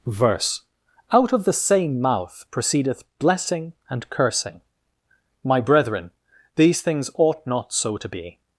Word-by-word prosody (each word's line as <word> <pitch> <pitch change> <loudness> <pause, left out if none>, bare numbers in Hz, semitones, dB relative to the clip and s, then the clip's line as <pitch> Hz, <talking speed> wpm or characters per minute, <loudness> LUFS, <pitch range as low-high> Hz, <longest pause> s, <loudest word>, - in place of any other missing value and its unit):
Verse: 120 0 +1 0.5
"Out 240 +1 +5
of 255 -6 +2
the 190 -1 +2
same 170 -12 +2
mouth 120 -9 -2
proceedeth 135 +1 -1 0.2
blessing 175 0 0
and 125 -4 -8
cursing. - - -1 0.8
My 130 -1 +2
brethren, 120 - +2 0.5
these 165 +1 +5
things 150 -6 -2
ought 160 -1 +2
not 125 -3 -4
so 110 -3 -1
to - - -11
be." 85 -2 -13
135 Hz, 135 wpm, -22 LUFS, 120-165 Hz, 0.8 s, Out